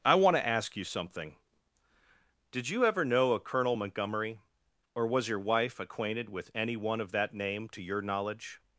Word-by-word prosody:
"I - - +9
want 190 -2 +8
to 160 - +2
ask 115 -2 +1
you 100 - -4
something. 85 -5 -7 1.1
Did 125 +1 -4
you 235 +6 +4
ever 195 -8 +3
know 125 0 +5
a - - 0
Colonel 125 -2 +1
Montgomery, 110 +1 -3 0.5
or 115 -1 +1
was 120 0 +1
your 105 -3 -1
wife 115 +4 +1
acquainted 110 0 -4
with 90 -3 -8
any 115 +1 -1
one 110 +1 -2
of 95 - -10
that 105 +1 0
name 100 +2 -3
to 105 - -12
your 100 +3 -3
knowledge?" 100 +2 -4
110 Hz, 185 wpm, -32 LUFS, 100-120 Hz, 1.1 s, I